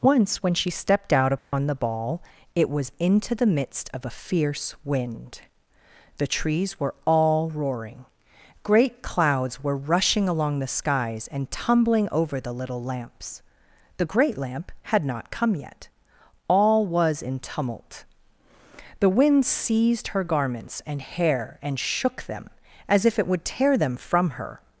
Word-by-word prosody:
Once 250 -6 +4
when 180 -2 +1
she 180 +1 +1
stepped 200 +3 +1
out 130 0 +4
upon 140 +1 -2
the 145 - 0
ball, 120 +6 -3 0.3
it 170 - +3
was 140 -3 -3
into 205 +7 +2
the 245 - +1
midst 145 - 0
of 130 -1 -8
a 125 - -6
fierce 145 +3 -2
wind. 125 - -5 0.8
The 145 - 0
trees 165 +7 -1
were 140 -2 -2
all 160 0 +3
roaring. 130 -4 -5 0.6
Great 240 +4 +3
clouds 135 -5 0
were 140 -1 -1
rushing 180 +8 +2
along 155 -4 0
the 135 - -3
skies 120 -6 -2
and 140 -1 -5
tumbling 230 -3 +3
over 155 -3 -1
the 120 - -7
little 125 0 -6
lamps: 125 -2 -8 0.5
the 180 - 0
great 245 - +2
lamp 135 +6 -7
had 210 -8 +1
not 125 -4 -5
come 230 -3 0
yet. 145 - -13 0.6
All 215 +4 +5
was 170 -5 +1
in 130 +2 -5
tumult. 130 -2 -8 1.0
The 195 - +6
wind 275 +6 +5
seized 230 -2 +2
her 195 -2 -1
garments 140 -9 -2
and 145 -1 -5
hair 140 -4 -2
and 140 -2 -4
shook 255 - -1
them - - -9 0.4
as 200 +1 +4
if 230 -2 +4
it 195 - +1
would 185 -2 -1
tear 275 +1 +2
them 130 - 0
from 175 +4 +1
her. 125 - -10
155 Hz, 155 wpm, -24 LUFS, 135-200 Hz, 1.0 s, The